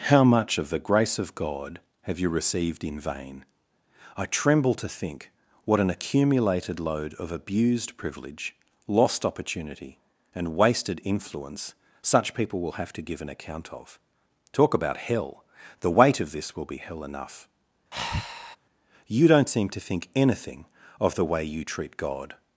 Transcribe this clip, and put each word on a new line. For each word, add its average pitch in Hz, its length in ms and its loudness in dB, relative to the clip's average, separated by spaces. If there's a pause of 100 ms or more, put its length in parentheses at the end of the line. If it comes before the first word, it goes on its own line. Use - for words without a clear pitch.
how 139 180 8
much 117 340 6
of 76 140 -4
the 80 80 -2
grace 107 400 2
of 92 160 -6
God 73 440 -6 (220)
have 87 160 -6
you 90 100 0
received 82 560 -2
in 73 160 -6
vain? 67 460 -10 (720)
I 98 80 -4
tremble 143 480 2
to 117 160 -6
think - 420 -10 (320)
what 107 160 4
an 95 120 4
accumulated 110 880 2
load 78 400 -4
of 85 120 -8
abused 110 680 0
privilege, 69 580 -10 (320)
lost 107 360 2
opportunity, 76 760 -8 (340)
and 85 220 -4
wasted 101 480 2
influence, 78 720 -6 (260)
such - 320 2
people 101 280 -4
will 80 120 -4
have - 200 -8
to - 100 -10
give 78 180 -8
an 76 80 -8
account 78 420 -12
of. - 280 -18 (520)
Talk 143 220 4
about 73 240 -2
hell! 92 460 -4 (380)
the 90 100 2
weight 117 320 6
of 76 100 -4
this 76 240 -10
will 78 100 -8
be 71 120 -12
hell 80 260 -12
enough. 71 460 -14 (1600)
You 127 220 4
don't 151 220 8
seem 101 220 0
to 101 100 -8
think - 340 -6
anything 104 520 0 (340)
of 98 160 0
the 92 100 2
way 80 180 -2
you 78 200 -6
treat - 340 -10
God. 69 400 -8 (180)